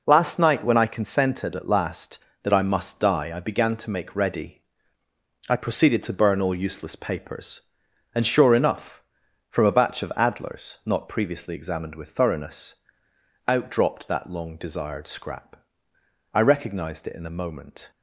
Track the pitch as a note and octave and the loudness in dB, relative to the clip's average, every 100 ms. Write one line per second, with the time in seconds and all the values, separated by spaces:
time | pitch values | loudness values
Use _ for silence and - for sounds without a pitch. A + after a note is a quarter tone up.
0 | - D3+ E3+ - E3 C#3 A#2 A#2 A2 - | 6 6 6 6 4 4 2 4 2 0
1 | G#2+ - C3+ C3 F#2 E2+ - G2+ E2 E2+ | 2 2 2 -2 -6 -6 0 0 0 -6
2 | - - _ _ G#2 G2 F#2+ F#2+ - - | -8 -10 _ _ 2 2 2 0 0 0
3 | G2+ E2+ E2 E2+ F2 G2+ A2+ A2 - F#2+ | 0 0 -4 -6 -4 0 0 -2 -4 -6
4 | E2+ G2 G2 E2+ D#2+ _ _ _ _ _ | -6 -2 -2 -2 -12 _ _ _ _ _
5 | _ _ _ _ - B2 - - D#3 A2+ | _ _ _ _ -4 -2 0 2 4 2
6 | - F#2+ G#2 G2 F#2+ F2+ F#2+ - D#2+ - | -2 2 2 4 0 0 -4 -4 -8 -10
7 | - F#2 - - - - _ _ _ _ | -6 -8 -8 -12 -10 -14 _ _ _ _
8 | _ A#2+ A#2 - C3 A#2 C#3+ - - - | _ -2 2 4 6 6 4 -2 -10 -18
9 | _ _ _ _ _ - G#2 G#2+ B2 - | _ _ _ _ _ 2 4 4 2 -2
10 | F2+ - A#2+ - - - - - A2 G2 | -6 0 -2 -2 -12 -10 -12 -10 -4 -4
11 | - - G2 E2+ - E2 E2 E2 D#2+ D#2 | -2 -4 -4 -6 -8 -8 -6 -6 -6 -12
12 | D2+ - B2 D#2+ D2+ - - - _ _ | -12 0 0 0 -4 -8 -8 -12 _ _
13 | _ _ _ _ - B2+ - - F2+ - | _ _ _ _ -2 -2 -2 0 0 0
14 | - E2 - F2 E2 E2 E2+ E2 D2+ D2 | -6 -6 -6 -8 -8 -8 -6 -6 -6 -8
15 | - - - C2 _ - _ _ _ _ | -8 -10 -8 -12 _ -20 _ _ _ _
16 | _ _ _ A2 A2+ C#3+ A2 G2 D#2+ D#2+ | _ _ _ 2 4 4 0 -6 -6 -6
17 | - - E2 E2+ F2 D2+ C#2+ - - _ | -10 -10 -10 -6 -6 -8 -14 -14 -16 _